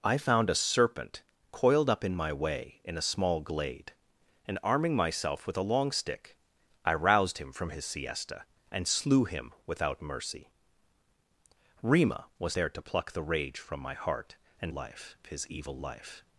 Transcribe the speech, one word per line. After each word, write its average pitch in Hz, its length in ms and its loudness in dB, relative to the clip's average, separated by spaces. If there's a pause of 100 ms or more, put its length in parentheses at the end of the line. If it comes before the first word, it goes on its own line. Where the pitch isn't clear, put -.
I 113 140 4
found 117 320 4
a 82 60 2
serpent - 640 2 (300)
coiled 139 380 4
up 107 140 2
in 92 120 0
my 78 180 -2
way 71 500 -4
in 87 140 -8
a 78 60 -4
small 90 380 2
glade, 73 520 -6 (540)
and 95 160 -4
arming 147 320 2
myself 80 500 0
with - 120 -4
a 92 40 0
long 127 300 0
stick, - 440 -6 (480)
I 82 120 4
roused 95 420 6
him 69 140 -10
from 82 180 -6
his 76 160 -8
siesta - 600 -8 (260)
and 110 160 -4
slew 135 380 4
him 64 260 -8 (140)
without 78 340 -2
mercy. - 480 -8 (1300)
Rima 139 440 4 (120)
was 85 180 -2
there 85 160 0
to - 120 -8
pluck - 300 -2
the 85 120 -4
rage 76 360 -2
from 73 220 -8
my 65 140 -8
heart - 420 -6 (240)
and 82 120 -6
life 69 580 -10
his 73 220 -8
evil 71 280 -10
life. - 480 -10 (140)